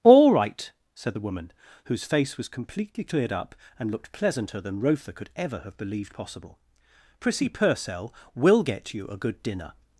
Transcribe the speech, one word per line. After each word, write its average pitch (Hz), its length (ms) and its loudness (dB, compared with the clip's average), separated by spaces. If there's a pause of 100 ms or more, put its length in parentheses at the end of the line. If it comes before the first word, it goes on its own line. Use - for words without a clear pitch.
"All 269 280 10
right," 107 400 0 (240)
said 107 200 -6
the 107 60 -8
woman, 92 320 -8 (340)
whose - 200 -4
face 143 320 0
was 123 100 -8
completely 196 560 -10
cleared 127 300 -2
up - 220 -6 (220)
and 110 140 -4
looked - 200 -10
pleasanter 120 500 -4
than 98 180 -8
Rotha 143 320 0
could - 240 -14
ever 135 260 -6
have 95 160 -16
believed 101 380 -8
possible. - 460 -14 (600)
"Prissy 247 280 -2
Purcell 117 680 -2 (200)
will 190 280 6
get 113 320 -6
you 98 140 -8
a 101 100 -10
good 110 240 -6
dinner." 92 320 -8 (260)